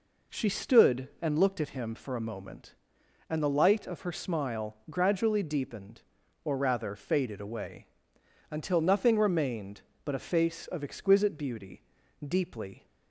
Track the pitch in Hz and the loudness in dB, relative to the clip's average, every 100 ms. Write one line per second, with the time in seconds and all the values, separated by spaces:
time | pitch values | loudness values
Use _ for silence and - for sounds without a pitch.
0 | _ _ _ - 214 - - 247 165 120 | _ _ _ -2 -2 -2 6 8 8 4
1 | 127 - 160 151 190 190 147 135 113 113 | -6 -4 -2 2 2 0 -6 -4 -6 -6
2 | - 123 113 98 101 113 - _ _ _ | -6 -4 -4 -6 -10 -14 -16 _ _ _
3 | _ _ _ 160 147 143 175 220 - 175 | _ _ _ -2 0 4 4 2 -2 -8
4 | 180 - - 165 135 113 107 - - 175 | -8 -8 -4 -2 -2 -4 -6 -10 -10 0
5 | 185 196 226 208 160 147 127 107 98 113 | 0 2 0 0 0 -2 -2 -8 -12 -18
6 | _ _ _ _ 156 139 135 123 107 87 | _ _ _ _ -6 -2 0 0 -4 -8
7 | - 151 123 101 104 113 92 98 - _ | -2 0 0 -6 -8 -6 -8 -10 -20 _
8 | _ _ _ _ _ 156 - 180 160 190 | _ _ _ _ _ -10 0 2 4 4
9 | 240 220 208 165 139 113 98 101 _ _ | 4 4 2 2 0 -4 -8 -14 _ _
10 | - 135 - 170 165 - - 151 139 - | -6 -6 0 2 2 -2 -8 -8 -8 -6
11 | 196 196 202 151 143 113 95 - _ _ | 4 4 4 -2 -6 -6 -10 -16 _ _
12 | _ _ 143 185 180 113 98 - _ _ | _ _ -2 0 0 -6 -8 -10 _ _
13 | _ | _